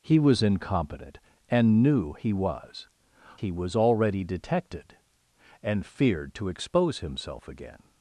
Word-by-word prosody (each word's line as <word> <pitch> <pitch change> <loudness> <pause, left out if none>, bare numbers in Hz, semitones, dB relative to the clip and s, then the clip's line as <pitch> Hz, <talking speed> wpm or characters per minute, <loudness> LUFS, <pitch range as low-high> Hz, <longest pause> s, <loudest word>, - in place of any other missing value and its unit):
He 160 0 +5
was 140 -7 +5
incompetent 100 -5 -2 0.3
and 115 -1 +5
knew 125 - +3
he 110 +4 -3
was; 95 -7 -5 0.5
he - - -5
was 90 +1 -6
already 110 -3 +3
detected, 90 -1 -6 0.7
and 105 -3 -2
feared 85 - -1
to 95 - -6
expose 175 - 0
himself 70 -6 -10
again. - - -16
105 Hz, 125 wpm, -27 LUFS, 90-120 Hz, 0.7 s, He